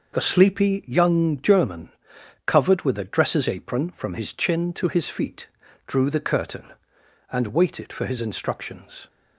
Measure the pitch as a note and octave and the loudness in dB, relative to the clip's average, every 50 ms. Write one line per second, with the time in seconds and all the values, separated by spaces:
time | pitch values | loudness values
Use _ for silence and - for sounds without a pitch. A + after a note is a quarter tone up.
0 | _ _ - C#3+ - - - F3 F#3+ G3+ F#3+ - G3+ G3+ G3 G3 - - A#2+ E3 | _ _ -4 -2 -2 2 6 6 6 6 6 2 0 2 2 -2 -6 -2 2 2
1 | F3 F3+ E3+ E3 E3 E3 D3+ C3 - - G3 F#3+ D3+ G2 E2+ E2 E2 - _ _ | 4 4 4 2 2 2 0 0 4 4 4 4 4 0 -2 -10 -12 -16 _ _
2 | _ _ - - - - _ _ _ - - D3+ C3 E3 F#3+ F3+ - C#3+ G#2 G#2 | _ _ -20 -20 -20 -20 _ _ _ 2 2 4 4 4 2 2 2 -2 0 0
3 | F#2+ F#2+ - - D3+ - - D#3+ B2+ - G2 F2+ - - A#2+ B2 D#3 F3 - - | -4 -2 0 0 2 2 2 0 0 0 -4 -4 -6 -4 -4 -2 -2 -4 -6 -8
4 | - G#2 F2+ G#2 G#2 - - - - - E3 E3 F3 F3 E3+ - - E3 - F3 | -8 -6 -6 -6 -8 -8 -6 -4 -2 -2 0 0 -2 -4 -4 -2 -4 0 0 0
5 | - - - - D#3+ - - - - _ _ _ _ - - _ _ - - C3+ | -2 -2 -4 -4 -6 -6 -6 -16 -20 _ _ _ _ -20 -20 _ _ -2 0 0
6 | C3 C#3+ C3+ D3+ - - D#3 A2 E2 - - - - - - _ _ _ _ _ | 2 2 0 -2 0 0 0 0 0 -4 -10 -12 -14 -16 -20 _ _ _ _ _
7 | _ _ _ _ _ _ - B2 B2 G#2 A2+ D#3 F#3 - - - A2+ - - - | _ _ _ _ _ _ -2 -2 -2 0 2 0 0 0 -2 -10 -14 -12 -6 -6
8 | A2+ G2 B2+ A#2 A#2 A2 G2 - - - B2 - - - G#2 F#2+ F#2+ - - - | -4 -4 -4 -4 -4 -6 -6 -4 -4 -6 -6 -6 -10 -14 -14 -16 -18 -18 -20 -20
9 | - _ _ _ _ _ _ | -20 _ _ _ _ _ _